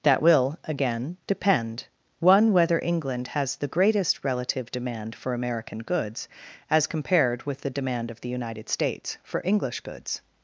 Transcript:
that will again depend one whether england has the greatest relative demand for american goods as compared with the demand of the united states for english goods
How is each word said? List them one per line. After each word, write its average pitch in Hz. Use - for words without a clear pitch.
that 139
will 147
again 135
depend 120
one 202
whether 170
england 135
has 139
the 143
greatest 196
relative 123
demand 117
for 127
american 120
goods 117
as 156
compared 139
with 139
the 135
demand 127
of 113
the 123
united 117
states -
for -
english 170
goods -